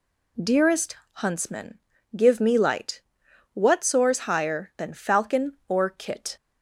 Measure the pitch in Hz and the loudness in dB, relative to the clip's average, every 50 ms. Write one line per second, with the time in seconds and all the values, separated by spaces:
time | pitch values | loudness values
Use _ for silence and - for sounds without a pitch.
0 | _ _ _ _ _ _ _ - 170 202 247 285 311 330 339 311 - - - - | _ _ _ _ _ _ _ -8 -2 0 2 4 4 2 2 0 -4 -8 -12 -20
1 | _ _ _ - - 190 175 160 - - - 107 - - - _ _ _ _ _ | _ _ _ -6 -6 -4 -4 -4 -8 -10 -10 -14 -14 -16 -20 _ _ _ _ _
2 | _ _ - 202 220 247 240 214 214 226 240 233 196 151 113 - - - - - | _ _ -4 4 4 4 6 6 2 2 2 4 2 2 0 -2 -6 -12 -14 -14
3 | _ _ _ _ _ _ _ _ _ _ _ 208 190 247 339 349 - - - 254 | _ _ _ _ _ _ _ _ _ _ _ 2 4 4 4 2 0 -2 0 2
4 | 247 254 254 - - 214 175 160 156 156 156 151 196 - _ - 165 160 160 - | 2 2 0 -2 -4 -4 -4 -2 -2 -4 -6 -6 -8 -14 _ -12 -10 -10 -10 -10
5 | - - 196 202 220 214 - 262 269 285 277 _ _ _ 185 185 185 190 _ - | -2 2 2 2 2 0 -2 -2 -2 -4 -8 _ _ _ -2 0 0 -2 _ -10
6 | - - - - _ - - _ _ _ _ _ | -12 -12 -12 -10 _ -16 -16 _ _ _ _ _